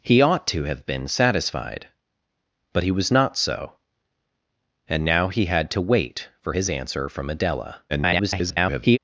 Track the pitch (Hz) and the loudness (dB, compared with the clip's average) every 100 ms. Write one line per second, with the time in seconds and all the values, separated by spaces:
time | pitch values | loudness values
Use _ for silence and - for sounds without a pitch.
0 | - 123 143 180 - 85 73 69 - 67 | 4 6 6 2 -2 -4 -4 -6 -6 -6
1 | 69 - 123 98 - 67 58 - - _ | -4 2 2 2 -2 -6 -8 -10 -14 _
2 | _ _ _ _ _ _ _ 90 90 95 | _ _ _ _ _ _ _ -2 0 0
3 | 92 127 135 - - 60 69 _ _ _ | 2 2 2 0 -4 -4 -10 _ _ _
4 | _ _ _ _ _ _ _ _ _ 80 | _ _ _ _ _ _ _ _ _ -2
5 | 78 85 92 101 90 87 78 101 90 117 | 2 2 2 0 0 0 0 -4 2 0
6 | 65 - - _ - 87 95 71 69 - | 0 -8 -16 _ -4 -4 -2 -4 -6 -6
7 | 69 - 69 78 90 69 57 - _ 71 | -6 -6 -6 -2 -2 -2 -8 -14 _ 0
8 | 87 90 101 90 90 85 90 67 - 123 | 2 2 0 -2 -2 0 0 2 4 4